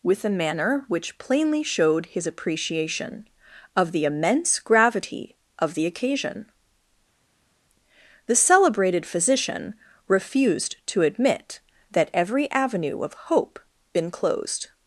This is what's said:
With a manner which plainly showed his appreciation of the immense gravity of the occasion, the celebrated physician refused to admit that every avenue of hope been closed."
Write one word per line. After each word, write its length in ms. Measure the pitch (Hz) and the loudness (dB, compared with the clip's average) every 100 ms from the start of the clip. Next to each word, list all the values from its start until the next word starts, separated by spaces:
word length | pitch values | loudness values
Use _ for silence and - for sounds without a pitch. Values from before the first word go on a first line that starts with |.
With 220 | - 196 | 0 0
a 60 | 214 | 0
manner 520 | 196 160 160 180 277 277 | -2 -2 -2 -2 -2 -2
which 320 | 170 - - | -4 -4 -14
plainly 420 | - 277 311 302 | -2 0 0 -2
showed 460 | 302 - 156 160 170 | -2 2 2 2 -2
his 180 | 180 | -6
appreciation 1000 | 170 - 185 160 - 160 160 - - - - _ - - - | -6 -6 -6 -4 -4 -4 -4 -6 -8 -12 -18 _ -20 -20 -4
of 160 | - 175 | -2 0
the 140 | 165 | 0
immense 520 | 147 147 160 269 339 - | 0 0 0 0 0 -4
gravity 760 | - 220 233 214 - - - _ _ - | 4 4 6 2 -8 -12 -14 _ _ -4
of 160 | 160 | -4
the 100 | 156 | -2
occasion, 640 | 165 - 254 277 - - - _ _ _ _ _ _ _ _ _ _ _ _ _ _ _ _ _ - | -4 -2 -4 -2 -4 -10 -16 _ _ _ _ _ _ _ _ _ _ _ _ _ _ _ _ _ 0
the 80 | 240 | 2
celebrated 720 | - 370 370 208 185 175 165 | 6 6 6 4 2 0 -2
physician 680 | 170 170 262 - - 78 214 _ _ - | -2 2 2 0 -6 -10 -14 _ _ 0
refused 680 | 190 - 269 262 160 - - - | 0 2 0 2 0 -4 -10 -6
to 160 | 196 | 0
admit 580 | 156 - 254 104 - - _ _ _ | 0 2 0 0 -6 -20 _ _ _
that 180 | 175 151 | 0 0
every 380 | 180 175 262 294 | 0 0 0 -2
avenue 540 | 262 262 202 147 131 | -2 -2 -2 -4 -4
of 100 | - | -8
hope 460 | - - 320 - - _ _ _ | -10 0 0 0 -12 _ _ _
been 180 | 175 165 | -4 -4
closed." 580 | - 180 - - - - _ | -4 -2 -2 -4 -10 -10 _